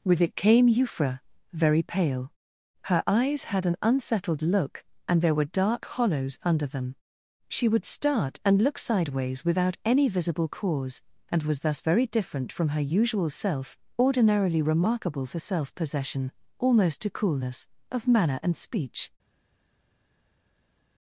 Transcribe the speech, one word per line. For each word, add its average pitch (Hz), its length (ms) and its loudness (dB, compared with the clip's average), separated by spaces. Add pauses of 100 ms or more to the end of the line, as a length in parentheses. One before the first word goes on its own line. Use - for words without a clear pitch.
With 180 160 2
it 170 160 0
came 233 320 6
Euphra, 208 520 2 (340)
very 160 300 2
pale. 135 480 -2 (520)
Her 175 220 0
eyes 262 380 0
had 190 220 -2
an 175 160 0
unsettled 214 600 0
look, 165 440 -2 (240)
and 170 100 4
there 160 140 2
were 151 100 2
dark 196 400 -2
hollows 147 580 -2
under 160 240 0
them. 131 300 -6 (540)
She - 180 0
would 214 160 2
start 240 640 -2
and 196 160 4
look 277 160 0
sideways 135 680 -2
without 180 400 0
any 262 240 2
visible 170 400 -2
cause; 143 540 -4 (260)
and 165 160 -2
was 151 160 -2
thus 151 220 -2
very 208 240 2
different 143 440 -4
from 160 200 -2
her 151 100 -2
usual 180 480 0
self 143 500 -4 (200)
ordinarily 214 640 2
remarkable 160 640 0
for 165 140 -6
self 160 400 -4
possession, 139 560 -4 (260)
almost 220 440 2
to 202 80 -4
coolness, 131 580 -2 (200)
of 247 160 -6
manner 185 380 2
and 170 140 0
speech. - 560 -6 (2000)